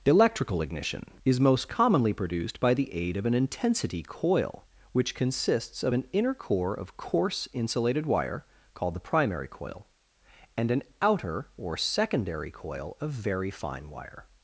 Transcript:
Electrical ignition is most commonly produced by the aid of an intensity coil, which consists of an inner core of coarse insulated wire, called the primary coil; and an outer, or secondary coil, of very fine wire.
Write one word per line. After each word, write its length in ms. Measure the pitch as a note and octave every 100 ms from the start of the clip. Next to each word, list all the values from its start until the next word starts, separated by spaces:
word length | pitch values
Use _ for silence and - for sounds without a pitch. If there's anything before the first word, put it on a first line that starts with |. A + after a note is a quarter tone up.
Electrical 600 | - F3 A3 - B2+ F2
ignition 420 | D2+ D#2 - - - -
is 140 | C3+ B2+
most 300 | C3 C3 -
commonly 420 | - A#3+ E3 A2+
produced 480 | G2 F2+ F2 E2+ -
by 140 | B2
the 180 | B2+ C#3
aid 240 | E2+ F2 F#2
of 100 | A2
an 80 |
intensity 640 | A#2+ C3+ - A#3 A#3 - E2+
coil, 640 | - - E3 F3 E2 - - _ -
which 200 | B2+ B2
consists 720 | - B2+ C3 - B2 - -
of 100 | C3+
an 160 | B2 -
inner 200 | G3 B3
core 400 | C4 - F#2+ F2+
of 220 | G#2 G2
coarse 540 | - - E3+ F#3+ - -
insulated 540 | B2 A2+ B2 A#2 C3+
wire, 400 | D#3 F#2+ C2 E2+ - _ _
called 200 | - F2+
the 80 | E2+
primary 480 | - D#3+ C3 E2 C2+
coil; 380 | - D2 - - _ _ _ _ - -
and 160 | - A#2
an 120 | B2 - _
outer, 480 | G3+ G3+ E2+ E2+ - -
or 180 | F#2
secondary 760 | D#2+ - - A3 C#3+ F#2+ D#2 D2+
coil, 460 | - E2 C2+ D2+ -
of 100 | D3+
very 400 | C3 G#2 F#2+ F#2+
fine 380 | - D2+ C2+ D2
wire. 400 | - - - - _